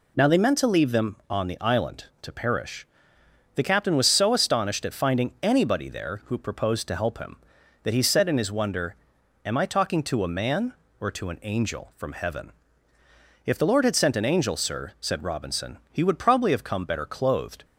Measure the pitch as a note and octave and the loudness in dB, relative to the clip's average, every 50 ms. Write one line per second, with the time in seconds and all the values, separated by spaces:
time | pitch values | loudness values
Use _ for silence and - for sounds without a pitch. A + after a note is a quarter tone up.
0 | _ _ _ C3+ C#3 D3 E3 F3+ G3+ B3+ C#4+ - - A#3+ G3 E3+ D3+ B2+ A#2 A2+ | _ _ _ 2 4 6 6 6 4 4 2 2 2 4 4 4 4 4 4 2
1 | A2 G#2+ G2+ - _ _ G2+ G2+ F#2 F2+ F2 - - A2+ B2 A#2 E2+ C#2+ - - | 0 0 -4 -10 _ _ -4 -2 -2 -2 -4 -2 0 2 2 2 0 -2 -8 -12
2 | - - _ _ - - - - - A#2+ A#2 C#2+ - - - - - _ _ _ | -18 -20 _ _ -16 -14 -12 -4 -2 -2 -2 -2 -4 -8 -14 -16 -16 _ _ _
3 | _ _ _ _ _ _ _ _ _ _ _ - C3 - F#3+ G3+ - G3+ E3 C3+ | _ _ _ _ _ _ _ _ _ _ _ -4 0 0 0 0 2 2 2 4
4 | B2 - - - G3 G#3 B3 A#3 - - C#3 A#2 G#2 G2+ G2+ - - F#2+ - - | 4 4 4 4 4 4 4 2 2 2 2 0 0 -2 -4 -4 -6 -8 -4 0
5 | C#3+ C3+ C3 B2 B2 A#2+ - _ - G3+ B3+ C4+ G#3 A#2+ G2 E2 C#2 C2+ B1 A1+ | 0 2 2 2 0 -2 -4 _ 0 2 2 2 4 2 0 -2 -2 -8 -10 -8
6 | G#1+ C#2+ G2 G#2 - - B2 A2+ - G#2+ G2+ - - G#2+ A#2 A2+ - - F#2 E2+ | -8 -8 -8 -8 -6 -6 -8 -6 -6 -8 -4 -2 0 0 0 -2 -2 -6 -4 -2
7 | G#2+ A#2 - - - G1+ - - _ _ _ _ _ _ _ _ _ A2+ G#2+ B2+ | -2 -4 -4 -6 -14 -14 -14 -20 _ _ _ _ _ _ _ _ _ 0 0 2
8 | B2 - - E3 G3+ F3+ D#3 B2 G#2+ F#2+ G#2 G#2+ G#2+ G#2 F#2 F#2 F2 F2 - _ | 2 4 4 4 4 4 2 0 0 -2 -2 -2 -2 -2 -2 -4 -4 -6 -8 _
9 | _ _ _ _ _ _ _ _ _ G#2 A2 C3+ F#3 F#3+ - G3 F#3+ - F#3+ D#3+ | _ _ _ _ _ _ _ _ _ -4 -2 -2 -2 0 0 0 0 2 -2 -2
10 | C#3+ - C#3 A2+ F#2 F2 E2+ F#2 G#2+ B2 C#3+ F#3+ A#3 B3+ - _ _ _ _ _ | -2 0 -2 0 0 -2 -2 -2 -2 0 0 -2 -2 -4 -8 _ _ _ _ _
11 | G#2+ G2+ - - G2+ F2 E2+ - - G#2+ G#2 A#2 A2+ F#2+ D#2+ B1+ - - _ _ | -6 -6 -6 -6 -8 -8 -8 -8 -6 -4 -2 0 -2 -2 -4 -10 -12 -14 _ _
12 | - D2+ - - F2 F2+ D#2 B1 - - - _ _ _ _ _ _ _ _ _ | -10 -10 -8 -6 -6 -6 -6 -6 -12 -14 -20 _ _ _ _ _ _ _ _ _
13 | _ _ _ _ _ _ _ _ _ - B2 - D#3 E3+ A#3+ C#4+ C4 B3 - - | _ _ _ _ _ _ _ _ _ -4 0 2 2 4 4 4 4 2 2 4
14 | F3 D3+ A#2 G#2+ G#2 B2 E3+ F#3 C3+ A2 E2 - - - D2 C2 C#2 - - _ | 2 2 2 2 0 2 2 2 2 0 -2 -2 -4 -4 -4 -6 -8 -10 -12 _
15 | - - F#2+ D2+ E2 F2+ D#2+ D2 C#2+ C#2 - - - B1 - - _ _ _ - | -6 -4 -4 -4 -4 -6 -6 -6 -6 -6 -6 -6 -6 -8 -12 -16 _ _ _ 0
16 | E3 F#3+ F3+ - - A#3 B3+ C4 A#3+ G3+ C#3 G#2 - - G#2+ F#2+ F2+ - E2 D2+ | 0 0 0 2 4 4 4 4 4 2 0 0 0 -4 -4 -4 -2 -4 -4 -4
17 | D2 - - - C3 C3 B2+ D#2+ B1 A1 - - - _ _ | -4 -10 -6 -2 0 0 0 0 -2 -6 -14 -18 -20 _ _